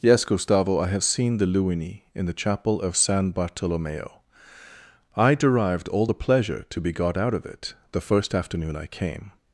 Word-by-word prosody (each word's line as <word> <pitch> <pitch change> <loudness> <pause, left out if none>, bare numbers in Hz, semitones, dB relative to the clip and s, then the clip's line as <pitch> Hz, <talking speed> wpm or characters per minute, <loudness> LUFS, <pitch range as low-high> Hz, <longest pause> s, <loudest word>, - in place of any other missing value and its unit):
'Yes, 120 -1 +7
Gustavo, 95 -1 +2
I 90 - 0
have 100 +1 -1
seen 120 -2 +2
the 100 - +2
Luini 90 0 -1
in 95 - -4
the 85 - -3
chapel 105 +2 -1
of 90 -1 -3
San 95 -1 +4
Bartolomeo. 85 -3 -5 0.9
I 140 +3 +6
derived 115 - +2
all 105 +4 +1
the 110 - 0
pleasure 130 0 +1
to - - -6
be 85 - -2
got 85 +2 -2
out 120 +4 0
of - - -4
it - - -10 0.2
the - - -2
first 100 0 0
afternoon 80 -4 -3
I 80 - -10
came.' - - -8
95 Hz, 180 wpm, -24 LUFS, 90-110 Hz, 0.9 s, Yes